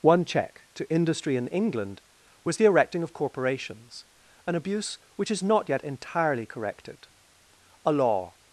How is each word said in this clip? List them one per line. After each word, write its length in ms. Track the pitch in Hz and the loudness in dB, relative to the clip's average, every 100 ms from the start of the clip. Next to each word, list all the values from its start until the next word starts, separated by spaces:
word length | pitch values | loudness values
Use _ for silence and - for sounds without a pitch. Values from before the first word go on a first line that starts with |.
One 240 | 156 175 | 6 4
check 360 | 160 151 - - - | 2 -2 -4 -12 -20
to 180 | - - | -12 -2
industry 440 | 165 165 156 156 | 0 2 0 -2
in 120 | 127 123 | -2 -2
England 520 | 175 220 117 98 95 _ _ _ - | -2 -2 -2 -6 -10 _ _ _ -8
was 140 | - 160 | -6 4
the 80 | |
erecting 380 | 214 165 131 175 | 6 6 4 0
of 100 | 165 | -6
corporations; 920 | - 147 - 127 131 - 107 120 - - _ _ - - | -4 -4 -2 -2 -2 -8 -14 -18 -20 -20 _ _ -12 -6
an 80 | |
abuse 420 | 170 185 208 - - _ | -4 -4 -6 -6 -12 _
which 140 | - 202 | -6 -4
is 140 | 202 | -2
not 260 | 190 214 - | 2 2 2
yet 160 | 135 | -4
entirely 640 | 147 139 - 170 160 127 110 | -4 -10 -6 0 0 0 -6
corrected. 600 | 120 104 - - - - _ _ _ _ _ _ - | -6 -6 -6 -16 -18 -20 _ _ _ _ _ _ -4
A 60 | 160 | 0
law 440 | 147 127 98 90 _ _ | 2 2 0 -4 _ _